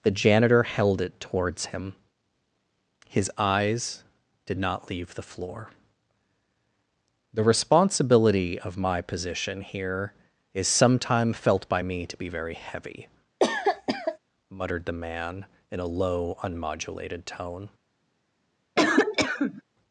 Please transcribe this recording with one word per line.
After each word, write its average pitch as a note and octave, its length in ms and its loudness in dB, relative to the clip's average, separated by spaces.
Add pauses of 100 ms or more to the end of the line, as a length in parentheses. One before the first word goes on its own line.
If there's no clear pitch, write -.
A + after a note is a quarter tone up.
The G#2+ 80 4
janitor A2+ 520 6
held G2+ 380 2
it F2+ 180 -6
towards F2+ 480 -4
him; F#2 280 -10 (1120)
his G2+ 300 0
eyes G#2 680 0 (420)
did F#2 140 -4
not F#2 320 -4
leave F2 240 -8
the - 80 -8
floor. F2+ 480 -12 (1600)
"The G#2+ 100 0
responsibility A2+ 1160 4
of F#2 180 -8
my F#2 240 0
position F#2 600 -6
here F#2+ 520 -6 (400)
is F#2+ 140 -2
sometime A#2+ 640 4
felt G2+ 360 2
by F#2 140 0
me F2+ 260 -4
to - 100 -14
be F#2 120 -10
very E2 280 -8
heavy," - 540 -14 (1400)
muttered F#2 360 -6
the E2+ 80 -4
man E2+ 520 -8 (260)
in F2+ 100 -6
a F2 60 -4
low, F2 560 -2
unmodulated E2+ 840 -8
tone. F2+ 440 -10 (2250)